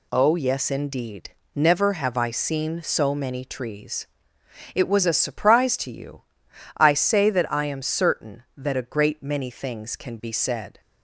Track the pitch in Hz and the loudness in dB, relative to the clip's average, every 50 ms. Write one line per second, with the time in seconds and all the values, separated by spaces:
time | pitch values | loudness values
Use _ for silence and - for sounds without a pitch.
0 | _ _ - 127 135 151 170 175 135 123 135 135 - - 139 139 147 143 135 127 | _ _ 2 4 4 4 4 2 0 0 0 0 -2 -2 -2 -2 -2 -4 -4 -6
1 | 120 113 104 92 _ - _ _ _ _ _ 143 151 165 175 175 202 202 196 160 | -6 -6 -10 -12 _ -16 _ _ _ _ _ 2 4 4 4 4 2 0 0 0
2 | 143 127 120 123 120 120 117 - - - 160 156 156 156 165 170 160 - - - | -2 -2 0 0 -2 -2 -2 -6 -4 -2 -2 -2 -2 -2 -4 -6 -6 -4 0 0
3 | 147 139 143 143 139 131 127 127 127 _ - - 131 117 104 101 113 113 - - | 2 2 0 -2 -4 -4 -4 -6 -8 _ -8 -8 -6 -6 -6 -10 -12 -10 -10 -10
4 | - _ _ _ _ _ _ _ _ _ - - - - - 190 180 156 196 202 | -10 _ _ _ _ _ _ _ _ _ -20 -20 -20 -6 0 0 2 2 2 2
5 | 175 180 151 - - 151 - - - 208 226 247 262 254 - - - 131 113 104 | 2 2 0 0 -2 -4 -6 2 4 6 6 6 4 0 -2 -4 -6 -10 -10 -10
6 | 95 - - - _ _ _ _ _ _ _ - - - - - 156 151 147 - | -12 -14 -14 -18 _ _ _ _ _ _ _ -20 -20 -20 2 6 6 6 6 4
7 | - - - 202 202 214 196 185 170 - - 147 147 147 143 135 135 - - - | 0 2 4 4 4 4 4 2 0 2 -2 -2 -2 -2 -4 -6 -6 -6 -2 2
8 | 190 175 - _ - 110 101 104 _ _ _ - 131 143 135 131 120 _ - 147 | 2 2 2 _ -6 -14 -14 -14 _ _ _ -6 -4 -2 -2 -2 -4 _ 0 2
9 | 147 151 151 _ - 139 147 143 135 127 - - - 131 117 110 107 107 - _ | 2 2 0 _ -6 -4 -4 -2 -4 -6 -8 -8 -6 -6 -6 -6 -8 -10 -10 _
10 | - 127 117 107 - 117 110 - - - 120 113 101 - _ - _ _ _ _ | -10 -10 -10 -8 -8 -6 -4 -4 -2 -2 -4 -4 -6 -12 _ -20 _ _ _ _